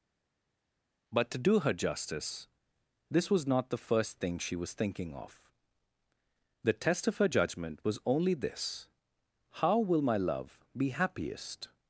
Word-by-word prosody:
But 120 0 +2
to - - -3
do 195 +12 +5
her 140 -8 +2
justice, 85 - -3 0.6
this 170 +4 +2
was 180 -8 +3
not 130 -1 +2
the 120 - -1
first 110 -2 0
thing 85 -2 -3
she 90 - -3
was 85 0 -5
thinking 95 -7 -4
of: 65 - -15 1.1
the - - +4
test 170 +4 +1
of 215 -3 +2
her 205 -2 +6
judgment 85 - 0
was 105 -1 -1
only 170 +8 +3
this, - - -5 0.7
'How 215 - +5
will 180 -9 +3
my 115 -6 +3
love 65 -9 -3
be 135 0 +1
happiest?' 185 - -4
125 Hz, 145 wpm, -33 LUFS, -, 1.1 s, her